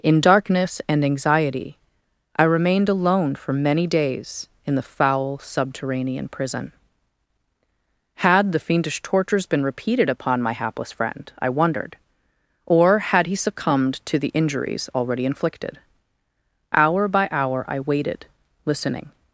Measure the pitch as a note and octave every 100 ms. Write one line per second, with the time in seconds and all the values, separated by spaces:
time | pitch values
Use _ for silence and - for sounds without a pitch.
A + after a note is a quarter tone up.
0 | E3 D#3 F3+ G3+ - F#3 F#3 - - D3+
1 | C#3+ C#3+ D3+ D#3 D3 B2+ - - _ _
2 | _ _ _ - D#3+ E3 F3 F#3+ G3+ G3
3 | F3+ F#3+ D3 - - C#3 C#3+ D3+ F3 D#3+
4 | C#3+ A#2 A2 - - _ - C3+ - -
5 | C#3 C3+ C3+ C#3 - - C3+ - C3+ C3
6 | C3 C3 C3+ - C3+ - - _ _ _
7 | _ _ _ _ _ _ _ _ _ _
8 | _ - F#3 F#3 G3+ D#3+ - E3+ E3 -
9 | - F#3+ F#3 G3+ F3+ D3 C3+ - - B3+
10 | D3 B2+ - B2 A#2 A#2 A2+ B2+ A#2+ -
11 | A2+ - - - C3 C3 E3 B2 - -
12 | _ _ _ _ _ _ - E3 F3 G#3
13 | - F#3 F3 F#3+ - - - C3+ C3 C3+
14 | - D3+ C3+ D#3+ D#3+ C3+ - - - C3
15 | B2 B2 B2+ C#3+ E3 - - - _ _
16 | _ _ _ _ _ _ _ D#3 D#3 F#3
17 | G3+ G3 G3 D3 C3+ C3 - C#3 C#3 D3
18 | - - - _ _ _ - D3 C#3 B2+
19 | - _ _